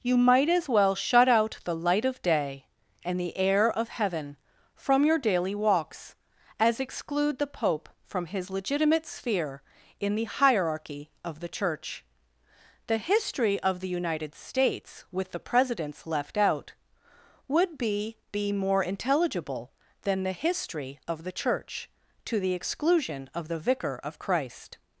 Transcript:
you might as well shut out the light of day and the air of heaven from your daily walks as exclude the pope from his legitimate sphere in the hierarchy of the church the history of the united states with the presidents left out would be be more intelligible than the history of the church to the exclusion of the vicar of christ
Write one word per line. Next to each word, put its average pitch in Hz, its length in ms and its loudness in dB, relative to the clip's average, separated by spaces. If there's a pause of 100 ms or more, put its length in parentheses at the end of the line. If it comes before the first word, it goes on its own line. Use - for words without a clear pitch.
you 247 140 2
might 247 320 6
as 349 180 2
well 202 280 4
shut 247 340 4
out 220 340 2
the 170 120 -2
light 175 300 2
of 262 180 -2
day 143 420 0 (380)
and 180 160 -2
the 180 180 -4
air 196 320 4
of 226 200 -2
heaven 160 460 -4 (400)
from 269 300 2
your 320 140 4
daily 190 340 0
walks 202 640 -2 (440)
as 226 200 4
exclude 285 580 -2
the 285 100 -2
pope 180 400 -2 (200)
from 180 180 -4
his 185 240 -6
legitimate 294 560 0
sphere 151 560 -4 (380)
in 202 160 0
the 220 80 -2
hierarchy 170 880 0 (120)
of 151 160 -8
the 170 100 -8
church - 540 -4 (840)
the 226 100 0
history 233 600 0
of 185 200 0
the 185 100 -4
united 165 440 -4
states - 760 -4
with 185 200 -4
the - 80 -6
presidents 240 680 -2
left 156 280 -4
out 190 380 2 (720)
would 330 300 2
be 214 400 -2 (140)
be 208 200 -2
more 196 320 2
intelligible 196 880 -2 (300)
than 190 220 -2
the 185 80 -2
history 160 760 -4
of 160 160 -4
the 175 80 -6
church - 600 -4 (340)
to 220 140 -2
the 185 140 0
exclusion 185 840 -2
of 156 140 -6
the 165 100 -4
vicar 165 440 -2
of 160 140 -8
christ - 600 -4 (220)